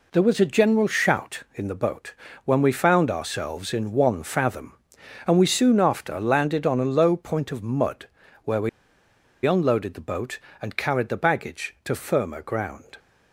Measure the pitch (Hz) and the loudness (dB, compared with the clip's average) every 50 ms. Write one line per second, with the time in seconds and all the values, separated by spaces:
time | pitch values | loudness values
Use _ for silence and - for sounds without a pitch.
0 | _ _ - 170 185 233 202 - 196 151 - - 214 214 220 220 220 190 - - | _ _ 0 2 2 2 4 2 0 2 4 4 4 4 4 2 0 0 0 0
1 | - 180 139 98 - - - - - _ _ - 101 98 92 95 120 104 - - | 2 2 2 0 -2 -12 -16 -18 -18 _ _ -8 -6 -6 -4 -2 -2 -2 -2 -6
2 | _ - - _ - - - - _ - 131 139 139 139 127 - - 175 180 180 | _ -20 -20 _ -20 -20 -20 -10 _ 0 2 4 4 2 2 4 4 4 4 4
3 | 170 120 92 80 78 - - - 80 76 80 87 95 - - 113 110 107 104 131 | 4 2 -2 -6 -6 -6 -8 -6 -6 -6 -8 -10 -8 -6 -4 -4 -4 -2 2 2
4 | 139 127 101 85 78 - - 151 131 123 95 87 - - _ _ _ _ - _ | 2 2 2 0 -8 -4 -4 -2 -2 -2 -4 -6 -18 -18 _ _ _ _ -20 _
5 | - - - - - - 175 180 185 - - - 254 254 233 202 190 156 117 - | -20 -20 -20 -8 0 2 4 4 4 4 2 2 4 4 4 4 4 2 0 -2
6 | - - 78 92 107 117 131 147 143 151 156 151 147 156 131 123 127 135 135 147 | -8 -10 -8 -4 0 0 2 2 2 0 -2 -2 0 0 0 0 0 0 2 4
7 | 165 170 175 175 _ - 160 156 143 - 143 120 101 113 127 139 123 73 - _ | 4 4 2 -2 _ -4 -4 -4 -4 -6 -8 -8 -6 -4 -2 -2 -2 -2 -4 _
8 | - _ _ _ _ - _ _ _ - 110 107 104 113 _ _ _ _ _ _ | -20 _ _ _ _ -20 _ _ _ -4 -2 -2 -2 -4 _ _ _ _ _ _
9 | _ _ _ _ _ _ _ _ - 143 180 185 156 131 120 113 95 98 - - | _ _ _ _ _ _ _ _ 0 0 2 2 2 2 2 0 -2 -6 -10 -12
10 | 85 - 92 87 117 - - - - - - - - 110 - - - 151 139 127 | -10 -8 -6 -6 -8 -8 -12 -16 -18 -20 -16 -10 -10 -8 -6 -4 -2 0 0 -2
11 | 117 110 117 101 - 165 160 110 - - - - - - _ _ _ - 127 - | -2 -2 -4 0 0 0 0 0 -4 -12 -12 -12 -14 -14 _ _ _ -6 -6 -6
12 | - - - 139 104 85 76 78 78 - 113 110 104 82 69 73 - _ - - | -2 0 0 0 0 -2 -8 -12 -8 -6 -4 -4 -4 -6 -10 -16 -20 _ -20 -20
13 | _ _ _ _ _ _ | _ _ _ _ _ _